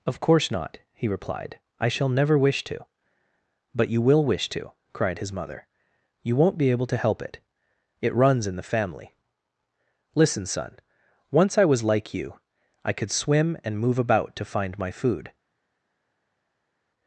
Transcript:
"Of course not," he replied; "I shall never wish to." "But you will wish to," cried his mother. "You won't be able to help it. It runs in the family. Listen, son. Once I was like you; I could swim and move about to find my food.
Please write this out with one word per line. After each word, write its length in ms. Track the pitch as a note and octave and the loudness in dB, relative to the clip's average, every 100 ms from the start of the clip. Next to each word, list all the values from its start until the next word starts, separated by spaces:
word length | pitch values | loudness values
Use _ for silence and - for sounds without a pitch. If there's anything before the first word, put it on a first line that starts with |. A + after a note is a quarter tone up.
| - | -6
"Of 120 | - | -4
course 300 | - D#3+ - | 2 2 2
not," 300 | G2+ D2+ - _ | -4 -6 -12 _
he 140 | _ A2+ | _ -4
replied; 520 | F#2+ - - - - _ _ | -4 -6 -10 -10 -16 _ _
"I 80 | A#2+ | -2
shall 220 | - C3+ | 0 0
never 260 | B2+ D3 | 2 4
wish 280 | D3+ C#3 - | 4 4 0
to." 220 | - - - _ _ _ _ _ _ _ _ - | -8 -12 -12 _ _ _ _ _ _ _ _ -2
"But 140 | A2+ | 0
you 100 | A#2 | 2
will 240 | A#2+ D3+ | 4 4
wish 240 | C#3+ F2+ - | 4 -2 -2
to," 220 | - - _ _ | -8 -10 _ _
cried 240 | - G2 F2 | -4 -2 -2
his 140 | G2 | -8
mother. 360 | G2 D2+ - _ _ _ _ _ _ | -8 -8 -12 _ _ _ _ _ _
"You 160 | A#2+ B2 | -2 2
won't 200 | F3 F3 | 2 2
be 140 | C3+ | 0
able 140 | B2 B2+ | 0 -2
to 80 | A#2+ | 0
help 260 | A#2 G2 | 0 -2
it. 180 | - - _ _ _ _ _ _ | -8 -14 _ _ _ _ _ _
It 140 | A2 | -2
runs 340 | A2+ C3+ B2+ G2+ | 2 4 2 -2
in 80 | F#2 | -6
the 60 | |
family. 520 | - A2+ G2 C2+ G1+ _ _ _ _ _ _ _ _ _ _ D3 | -4 -2 -2 -8 -16 _ _ _ _ _ _ _ _ _ _ 2
Listen, 300 | D#3 A2+ F2+ | 2 2 -6
son. 320 | - B1+ - _ _ _ _ _ | -8 -8 -14 _ _ _ _ _
Once 260 | C#3+ G3 - | 2 4 4
I 80 | F#3 | 4
was 180 | B2+ | 4
like 300 | A2 G#2+ - | 2 0 -2
you; 260 | F#2+ C2+ - _ _ _ _ | -8 -8 -12 _ _ _ _
I 100 | - | -6
could 180 | - G#2 | -4 -4
swim 460 | - - D3 D#3+ E3 | -4 0 2 2 -2
and 140 | A2 G#2+ | -6 -2
move 200 | A#2+ B2 | 0 0
about 380 | A#2+ A2 - - | 2 2 2 -8
to 80 | G#2+ | -6
find 320 | G#2+ G2 F#2+ | -4 -4 -4
my 120 | F#2 | -8
food. 420 | - C3 F2 - _ _ _ _ _ _ _ _ _ _ _ _ _ _ _ _ _ | -2 -2 -2 -8 _ _ _ _ _ _ _ _ _ _ _ _ _ _ _ _ _